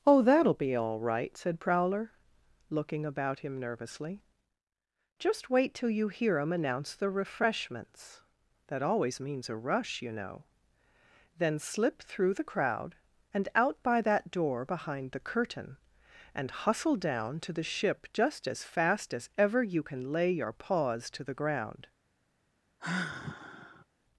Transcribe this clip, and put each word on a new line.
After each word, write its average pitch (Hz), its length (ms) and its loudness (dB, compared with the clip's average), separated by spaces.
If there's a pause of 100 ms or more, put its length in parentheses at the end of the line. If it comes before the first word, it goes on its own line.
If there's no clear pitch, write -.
"Oh, 277 180 10
that'll 262 320 8
be 131 200 0
all 110 240 0
right," 113 380 0
said 170 220 -4
Prowler, 185 520 0 (580)
looking 151 360 -2
about 139 360 -4
him 135 180 -6
nervously. 123 640 -8 (960)
"Just - 320 -2
wait 254 240 4
till 240 160 -2
you 214 180 2
hear 196 300 2
'em 151 160 0
announce 143 420 -2
the 196 140 -2
refreshments - 1120 -4 (460)
that 135 140 -4
always 151 380 0
means 135 300 -8
a 110 60 -4
rush, 151 460 -2
you 123 80 -8
know. 98 360 -8 (920)
Then 156 220 2
slip - 420 -2
through 190 320 0
the 311 140 -4
crowd 135 480 0 (380)
and 196 200 0
out 262 280 4
by 240 200 4
that 208 300 2
door 139 320 0
behind 139 480 -6
the 135 80 -6
curtain, - 560 -4 (580)
and 135 160 -4
hustle 262 460 0
down 143 460 -2
to - 100 -8
the 165 120 -4
ship - 500 -2
just 240 340 0
as 123 160 -6
fast 180 480 0
as 123 240 -6
ever 208 260 4
you 175 220 0
can 131 300 -6
lay 175 180 2
your 131 220 -2
paws 123 580 0
to - 160 -10
the 135 100 -6
ground!" 139 520 -4 (2250)